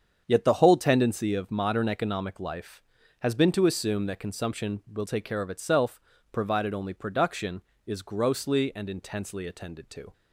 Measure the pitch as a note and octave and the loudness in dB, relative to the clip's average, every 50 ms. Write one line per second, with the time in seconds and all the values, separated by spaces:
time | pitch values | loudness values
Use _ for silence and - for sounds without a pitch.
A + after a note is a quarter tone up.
0 | _ _ _ _ _ - A#2+ A2+ - B2 A#2 - D#3+ F3 F3+ - - D3 B2+ B2+ | _ _ _ _ _ 2 2 4 6 4 6 8 8 8 8 8 6 4 4 6
1 | B2 A#2 G#2+ - A2+ G#2+ G2+ G2 F#2+ - G#2+ G#2 G2+ G#2 A2 A#2 A2+ G#2+ G#2 - | 4 2 2 0 0 0 0 0 -2 -2 -2 -2 0 0 0 2 0 0 0 -2
2 | A2+ G#2 G2+ F#2+ F#2+ G2 - - F#2+ D#2+ D#2 F2 - - - - _ _ _ _ | -2 -2 -2 -4 -4 -6 -8 -8 -8 -8 -8 -8 -12 -16 -20 -20 _ _ _ _
3 | _ _ _ _ - B2 A#2 A#2 D#3+ F#3 F3 G3 F#3+ E3+ - - - A2 G#2 G2+ | _ _ _ _ -4 -4 2 4 4 4 6 4 4 4 2 2 0 0 0 0
4 | G2+ G2 F#2+ _ - G#2 G2 - A#2 A#2 A2+ - A2 G#2 G#2 G#2 _ - G#2+ G#2+ | -2 -4 -6 _ -8 -10 -6 -4 -4 -4 -4 -4 -4 -6 -6 -6 _ -10 -8 -8
5 | G#2 - - G#2+ G#2 - A2+ G#2 G2 F#2 F#2 - - - D#3+ D3 B2 - - _ | -6 -4 -4 -6 -6 -4 -6 -6 -4 -6 -8 -10 -2 0 2 2 2 0 -4 _
6 | _ _ _ _ _ _ - A#2 G#2 G2+ G#2+ G#2+ G#2 G#2 G2+ G2+ G2 G2 F#2 _ | _ _ _ _ _ _ -4 -4 -2 0 0 0 0 -2 -4 -4 -6 -6 -8 _
7 | - G#2+ G2 B2+ E3 F3 - - - F#2 F2 F#2 _ _ _ _ _ - G#2+ F#2+ | -10 -6 0 0 0 0 -2 -8 -8 -8 -8 -10 _ _ _ _ _ -8 -8 -8
8 | F#2+ - G#2+ G2+ A#2 C3 C#3 - - C#3 C#3 C#3 C3+ C3+ - G#2 G#2 G2 G2 F#2 | -8 -8 -4 0 0 0 0 -2 -2 0 0 0 0 -2 -4 -8 -8 -8 -8 -10
9 | - - - G#2 G2 - - G2 F#2 F2 - - F#2+ F2 E2 D#2+ D#2 _ - - | -10 -8 -8 -8 -8 -8 -8 -8 -10 -10 -10 -12 -14 -14 -14 -14 -16 _ -16 -16
10 | C#2+ F#2 _ _ _ _ | -16 -16 _ _ _ _